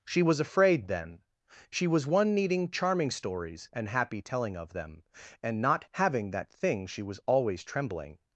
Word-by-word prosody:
She 175 - +3
was 165 -2 +4
afraid 170 - +5
then, 85 -1 -6 0.5
she 180 - 0
was 165 -4 +2
one 205 +6 +4
needing 180 -3 +1
charming 180 -5 +1
stories 85 -6 -6
and 115 -3 -5
happy 120 -2 -1
telling 115 -4 -4
of 85 +1 -12
them 80 -2 -10 0.4
and 115 -1 -2
not 155 +7 +3
having 125 - +1
that 100 - -6
thing 115 - -1
she 105 - -8
was 100 -1 -9
always 125 -9 +2
trembling. 115 - -6
125 Hz, 170 wpm, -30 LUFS, -, 0.5 s, afraid